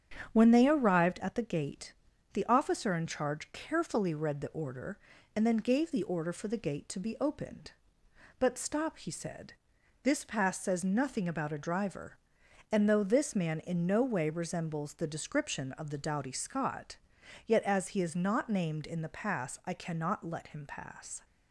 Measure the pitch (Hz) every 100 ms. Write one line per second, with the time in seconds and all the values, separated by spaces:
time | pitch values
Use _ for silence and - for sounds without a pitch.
0 | _ - - 220 233 240 262 311 226 180
1 | 170 - 190 - 220 170 139 - - _
2 | _ _ _ 214 - 247 - 359 220 170
3 | 165 - 147 156 - - - 320 330 240
4 | 190 151 156 143 143 156 131 127 139 202
5 | - - _ - 220 226 240 262 330 254
6 | - 175 160 170 208 233 156 143 - 196
7 | 220 226 285 302 - - - - _ _
8 | _ _ - _ 254 247 - 302 320 -
9 | - - 151 - - - _ _ _ _
10 | 254 - - 214 190 - - 180 190 208
11 | 277 - 175 165 151 151 151 180 202 -
12 | - - _ _ _ - _ 214 208 214
13 | 196 254 302 202 165 160 - 175 175 208
14 | 269 202 156 165 165 175 160 151 147 -
15 | 160 151 - 285 294 - 135 - 151 147
16 | 156 147 135 - - 269 233 - - -
17 | _ _ - - - 220 - 196 185 202
18 | 175 175 190 240 - 196 165 156 151 165
19 | 156 - 214 160 127 - - 175 - 165
20 | 160 - 165 165 - 151 143 - - -
21 | - - _ _ _